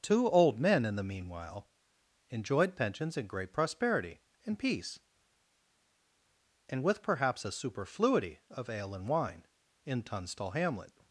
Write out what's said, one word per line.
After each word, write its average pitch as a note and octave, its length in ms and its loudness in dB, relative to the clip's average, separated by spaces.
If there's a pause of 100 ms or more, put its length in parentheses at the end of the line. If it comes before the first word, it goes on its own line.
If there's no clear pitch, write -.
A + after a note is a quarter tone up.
Two A3+ 280 4
old D#3+ 300 8
men D#3+ 260 4
in G#2+ 100 -2
the G2+ 80 -2
meanwhile F2+ 640 -8 (600)
enjoyed C#3+ 460 2
pensions C3+ 420 -2
in A#2 100 -4
great F#2+ 260 -6
prosperity D#3 680 0 (260)
and G#3+ 140 -4
peace, G#3 420 -4 (1700)
and C3 140 -4
with G3 200 0
perhaps C3+ 420 0
a G2+ 80 -4
superfluity A2+ 880 0 (100)
of A#2+ 200 -8
ale G2+ 240 -6
and F#2+ 140 -8
wine, A#2+ 380 -2 (400)
in B2+ 160 -2
Tunstall F#2+ 500 -6
hamlet. C3+ 400 -4 (180)